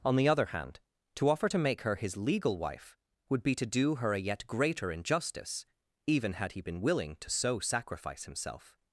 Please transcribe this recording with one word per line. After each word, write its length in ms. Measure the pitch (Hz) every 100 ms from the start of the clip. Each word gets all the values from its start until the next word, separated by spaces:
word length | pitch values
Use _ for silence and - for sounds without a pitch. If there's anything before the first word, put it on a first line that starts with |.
On 120 | 135
the 120 | 131 139
other 200 | 151 107
hand, 320 | 85 64 - _ _ _
to 140 | - 139
offer 180 | 156 214
to 120 | 185
make 220 | 147 117
her 140 | 113 101
his 200 | 101 98
legal 400 | 110 208 135 90
wife 400 | 80 65 - _ _ _ _
would 140 | 131
be 120 | 139
to 120 | 127 113
do 300 | 123 143 143
her 160 | 117
a 60 | 101
yet 280 | 95 101 -
greater 440 | 117 147 160 92
injustice, 760 | 82 90 165 - - - - - _ _ _ -
even 280 | 151 107
had 180 | 90 95
he 80 | 95
been 200 | 87 85
willing 360 | 117 170 78 78
to 80 | -
so 300 | - 123 117
sacrifice 680 | - 120 - 80 - 69
himself. 540 | - 71 - 58 - _ _